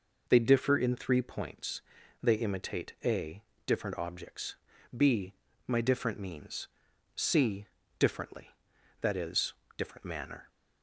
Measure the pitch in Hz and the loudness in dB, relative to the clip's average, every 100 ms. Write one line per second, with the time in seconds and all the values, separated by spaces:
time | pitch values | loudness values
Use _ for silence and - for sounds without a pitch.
0 | _ _ _ 123 117 135 - 143 127 123 | _ _ _ 4 8 4 6 2 2 -2
1 | - 127 127 - 85 - - - _ - | 2 0 0 -6 -8 -8 -10 -12 _ -20
2 | - _ 120 110 110 92 - 92 - - | -20 _ 2 2 0 -2 -4 -6 -6 -4
3 | 131 104 78 95 _ _ - 113 104 - | -2 -2 -4 -10 _ _ -2 -2 -2 -4
4 | 87 87 - - - - _ - - 120 | -6 -8 -14 -10 -12 -12 _ -20 -16 2
5 | 143 110 95 _ _ _ - 120 117 127 | 2 2 -2 _ _ _ -2 0 2 2
6 | 117 104 95 78 - - - _ _ _ | 0 -4 -8 -8 -10 -12 -12 _ _ _
7 | _ - - 160 123 98 107 _ _ _ | _ -6 0 2 2 -2 -10 _ _ _
8 | 123 - 90 - - _ _ _ _ _ | 2 2 -10 -12 -18 _ _ _ _ _
9 | 110 95 85 - - - _ - 95 - | -2 -2 -2 -4 -4 -10 _ -10 -10 -8
10 | 87 80 69 - - _ _ _ | -8 -8 -8 -12 -16 _ _ _